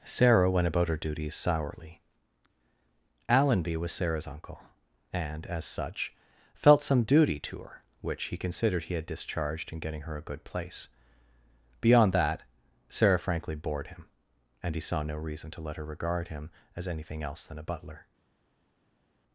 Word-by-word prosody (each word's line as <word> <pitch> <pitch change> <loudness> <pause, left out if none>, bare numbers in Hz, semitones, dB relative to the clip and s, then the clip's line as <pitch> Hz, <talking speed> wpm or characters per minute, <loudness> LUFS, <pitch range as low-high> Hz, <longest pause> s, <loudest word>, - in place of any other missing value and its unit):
Sarah 115 -7 +6
went 90 -2 +2
about 85 +1 +1
her 80 -1 -1
duties 75 -1 -4
sourly. 80 0 -1 1.3
Allenby 120 - +3
was 85 +1 -2
Sarah's 80 -3 +1
uncle, 75 0 -13 0.5
and, 80 -2 -5
as 85 -3 -5
such, - - -1 0.4
felt 145 0 +8
some 130 -4 +6
duty 140 - +5
to - - -7
her, - - -16 0.2
which - - -4
he - - -6
considered 90 -1 0
he 90 - -4
had 80 -1 -4
discharged 80 0 -4
in 80 - -8
getting 80 -1 -6
her 75 0 -7
a 75 - -13
good - - -8
place; - - -5 0.9
beyond 115 -5 +7
that, 90 -4 +1 0.5
Sarah 95 -4 +5
frankly 85 -3 -3
bored 75 -1 -5
him, - - -17 0.6
and 85 - -3
he 80 - -3
saw 75 - +2
no 75 0 -5
reason 75 0 -7
to 85 - -10
let 75 -1 -8
her 75 - -7
regard 85 +3 -4
him 75 -1 -10 0.3
as 85 +2 -5
anything 80 -2 -7
else 70 -2 -3
than 80 - -12
a - - -11
butler. - - -10
80 Hz, 160 wpm, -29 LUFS, 75-90 Hz, 1.3 s, felt